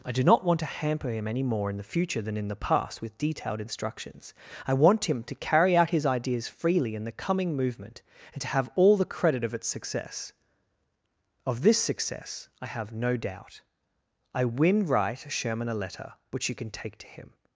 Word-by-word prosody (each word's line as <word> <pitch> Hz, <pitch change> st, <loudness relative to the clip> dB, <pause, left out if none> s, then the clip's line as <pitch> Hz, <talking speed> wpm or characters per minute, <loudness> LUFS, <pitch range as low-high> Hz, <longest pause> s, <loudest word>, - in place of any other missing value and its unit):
I 125 Hz, -, -5 dB
do 130 Hz, +2 st, +1 dB
not -, -, +7 dB
want 175 Hz, -2 st, +3 dB
to -, -, -2 dB
hamper 150 Hz, -3 st, -3 dB
him 110 Hz, -2 st, -4 dB
any 125 Hz, +5 st, -2 dB
more 110 Hz, -6 st, -1 dB
in 100 Hz, -, -5 dB
the 100 Hz, -, -7 dB
future 170 Hz, -, -1 dB
than 105 Hz, 0 st, -5 dB
in 105 Hz, -1 st, -4 dB
the 105 Hz, -, -4 dB
past -, -, -1 dB
with 110 Hz, -1 st, -9 dB
detailed 150 Hz, -7 st, -3 dB
instructions. 110 Hz, +1 st, -8 dB, 0.3 s
I 135 Hz, -, +1 dB
want 175 Hz, +9 st, +6 dB
him 125 Hz, -7 st, 0 dB
to -, -, -9 dB
carry 175 Hz, +3 st, +4 dB
out 170 Hz, -1 st, +5 dB
his 160 Hz, -3 st, +1 dB
ideas 125 Hz, -2 st, 0 dB
freely 165 Hz, -10 st, 0 dB
in 110 Hz, -, -6 dB
the 115 Hz, -, -6 dB
coming 185 Hz, +4 st, -1 dB
movement, 120 Hz, -4 st, -4 dB, 0.3 s
and 140 Hz, -, -9 dB
to 130 Hz, -, -3 dB
have 135 Hz, -1 st, 0 dB
all 195 Hz, +3 st, +8 dB
the 190 Hz, -, +2 dB
credit 155 Hz, -11 st, +1 dB
of 115 Hz, 0 st, -2 dB
its 115 Hz, 0 st, -5 dB
success. -, -, -5 dB, 1.1 s
Of 125 Hz, -2 st, -2 dB
this 220 Hz, +7 st, +7 dB
success -, -, -3 dB
I -, -, -7 dB
have 110 Hz, -1 st, -7 dB
no 125 Hz, +2 st, 0 dB
doubt. 100 Hz, -6 st, -8 dB, 0.7 s
I 125 Hz, -, +1 dB
win 170 Hz, -, +3 dB
write 130 Hz, -1 st, 0 dB
Sherman 120 Hz, -4 st, -2 dB
a 115 Hz, -, -2 dB
letter, 95 Hz, -4 st, -7 dB, 0.2 s
which -, -, -2 dB
you -, -, -4 dB
can -, -, -9 dB
take -, -, -9 dB
to -, -, -16 dB
him." -, -, -18 dB
125 Hz, 205 wpm, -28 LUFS, 115-160 Hz, 1.1 s, all